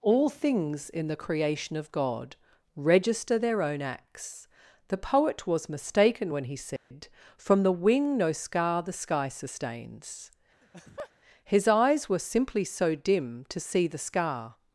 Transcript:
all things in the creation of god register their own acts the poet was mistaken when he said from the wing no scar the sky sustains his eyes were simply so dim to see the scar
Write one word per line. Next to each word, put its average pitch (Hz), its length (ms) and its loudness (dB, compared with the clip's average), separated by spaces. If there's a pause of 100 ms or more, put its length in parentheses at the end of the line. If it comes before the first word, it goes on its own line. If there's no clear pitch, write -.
all 247 260 4
things 165 600 -2
in 160 180 -4
the 151 80 -2
creation 151 600 -2
of 151 160 -8
god 127 440 -4 (400)
register 185 640 4
their 226 240 0
own 147 220 -2
acts - 640 -10 (400)
the 190 100 -4
poet - 480 0
was 165 240 -2
mistaken 202 640 2
when 143 140 -4
he 135 100 -8
said - 520 -12 (280)
from 196 280 2
the 190 80 4
wing 254 440 2
no 170 160 2
scar 170 500 -2
the 170 120 -8
sky 143 340 -2
sustains 117 1040 -10 (1120)
his 202 240 2
eyes 247 400 4
were 185 100 0
simply 220 460 -2
so 160 320 0
dim 135 520 -2
to - 120 -8
see 180 260 0
the 147 160 -6
scar 131 540 -4 (180)